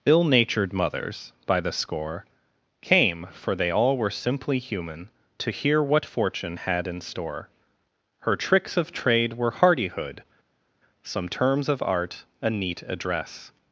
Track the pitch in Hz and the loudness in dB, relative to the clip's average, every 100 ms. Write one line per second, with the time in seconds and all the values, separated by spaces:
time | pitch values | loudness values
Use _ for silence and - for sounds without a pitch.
0 | - 165 170 127 117 - 95 95 82 65 | 6 6 8 4 4 0 0 0 0 0
1 | - - - _ - 92 85 - - 80 | -6 -8 -14 _ 0 2 2 -4 -4 -4
2 | 78 87 - _ _ _ _ _ - 185 | -4 -8 -12 _ _ _ _ _ 0 2
3 | 110 85 90 - - 92 87 90 123 135 | 2 -2 -12 -8 -6 -2 0 2 2 2
4 | 104 - 123 135 - 131 - 98 85 80 | -2 -2 -2 -2 -2 -4 -2 -6 -6 -10
5 | 92 _ _ _ - - 143 156 143 151 | -14 _ _ _ -6 -2 0 2 2 0
6 | - - 98 - 87 85 - 87 87 87 | 0 -2 0 -2 -6 -6 -2 -2 -2 -6
7 | - - 82 76 - _ _ _ _ _ | -8 -8 -6 -8 -12 _ _ _ _ _
8 | _ _ - 101 - 185 - - 156 - | _ _ -2 0 4 2 4 -2 -2 -2
9 | 131 117 117 120 120 - 180 151 92 - | 2 2 2 0 -2 4 4 6 0 -4
10 | 71 - - _ _ _ _ _ _ _ | -8 -10 -20 _ _ _ _ _ _ _
11 | - 104 87 - 131 139 143 135 87 90 | -6 -4 -4 0 2 2 0 -2 0 0
12 | 87 - - _ 117 107 92 85 - 90 | -2 -10 -20 _ -2 -2 -2 -4 -6 -6
13 | 90 87 78 - - _ _ | -2 -4 -4 -14 -20 _ _